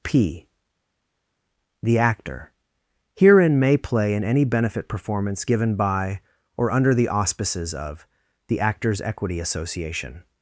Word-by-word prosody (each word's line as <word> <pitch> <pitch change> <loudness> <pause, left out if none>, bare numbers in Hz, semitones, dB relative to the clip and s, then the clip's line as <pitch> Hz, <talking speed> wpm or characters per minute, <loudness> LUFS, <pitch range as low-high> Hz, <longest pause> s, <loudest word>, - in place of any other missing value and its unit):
P, - - 0 1.4
The 115 +1 +3
Actor 115 -2 -2 0.7
herein 190 -6 +8
may 135 +2 +4
play 105 -6 -1
in 105 0 -2
any 130 +7 +2
benefit 115 -5 -1
performance 100 -1 -5
given 115 -2 0
by 95 -1 -2 0.4
or 120 -1 0
under 130 +1 +3
the 120 -1 +2
auspices 95 -4 -2
of 75 +2 -11 0.4
the - - -1
Actors' 105 0 -1
Equity 100 -5 -5
Association. 85 0 -6
105 Hz, 120 wpm, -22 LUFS, 95-120 Hz, 1.4 s, herein